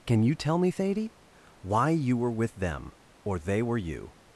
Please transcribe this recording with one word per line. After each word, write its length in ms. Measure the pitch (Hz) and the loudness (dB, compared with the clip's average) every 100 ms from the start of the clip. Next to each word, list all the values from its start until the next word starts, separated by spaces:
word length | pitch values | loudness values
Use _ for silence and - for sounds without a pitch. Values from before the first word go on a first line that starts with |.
Can 180 | - 113 | 2 4
you 120 | 113 | 4
tell 220 | 156 147 170 | 2 0 2
me, 140 | 185 | 2
Thady, 460 | 180 190 202 220 - - - - - | 0 -2 -2 -6 -10 -20 -20 -20 -16
why 280 | 92 107 139 | -2 2 4
you 280 | 165 127 123 | 2 2 2
were 140 | 123 | 0
with 240 | 113 113 | 0 -2
them, 380 | - 92 71 64 - - - | -2 -4 -4 -10 -18 -20 -10
or 160 | 104 92 | -6 -4
they 240 | 82 101 | -2 0
were 140 | 117 117 | 0 -2
you?" 400 | 85 64 50 - - | -4 -8 -10 -18 -20